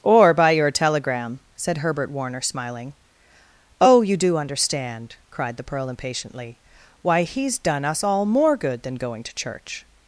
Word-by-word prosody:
"Or 215 -6 +8
by 165 -1 +5
your 150 -2 +3
telegram," 135 -5 -1 0.2
said 175 -4 -3
Herbert 145 -3 -3
Warner, 130 -2 -7
smiling. 120 +2 -6 0.9
"Oh, 250 -1 +9
you 200 -3 +1
do 180 -3 +1
understand," 135 -5 -3
cried 120 0 -6
the - - -11
pearl 135 -2 -7
impatiently. 125 -1 -9 0.4
"Why, 175 -1 +2
he's 260 +8 -3
done 150 - -2
us 155 +6 -1
all 200 0 +1
more 290 +8 +3
good 130 - -5
than 130 -1 -8
going 120 -3 -8
to - - -11
church." - - -9
145 Hz, 160 wpm, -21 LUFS, 125-175 Hz, 0.9 s, Oh